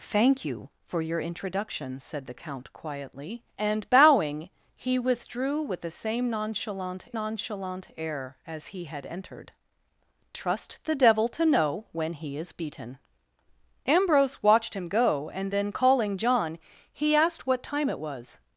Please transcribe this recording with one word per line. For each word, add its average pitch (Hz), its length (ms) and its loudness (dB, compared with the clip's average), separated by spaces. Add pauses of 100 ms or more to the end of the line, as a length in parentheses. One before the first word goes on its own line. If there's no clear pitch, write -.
"Thank 254 400 4
you 120 280 -6 (100)
for 165 220 -2
your 160 180 0
introduction," 170 760 -4
said 139 260 -8
the 135 80 -10
Count 135 400 -10
quietly, 147 720 -10 (120)
and, 214 360 -2
bowing, 196 580 6 (260)
he 254 220 0
withdrew 254 640 0
with 226 200 -4
the 170 100 -4
same 233 360 -2
nonchalant 208 840 -4
nonchalant 202 880 -6
air 147 380 -6 (100)
as 160 300 -10
he 180 80 -6
had 147 220 -8
entered. 165 480 -10 (800)
Trust - 500 -6
the 311 140 -2
devil 226 320 6
to 330 160 0
know 190 480 2
when 165 220 -2
he 143 220 -6
is 170 140 -8
beaten. 135 480 -8 (880)
Ambrose 294 560 2
watched 214 300 4
him 180 160 -6
go 170 400 2
and 196 240 -4
then 202 180 0
calling 226 460 2
John, 185 420 0 (320)
he 302 240 0
asked 320 320 2
what 254 160 0
time 285 260 -2
it 143 100 -4
was. 139 400 -10 (180)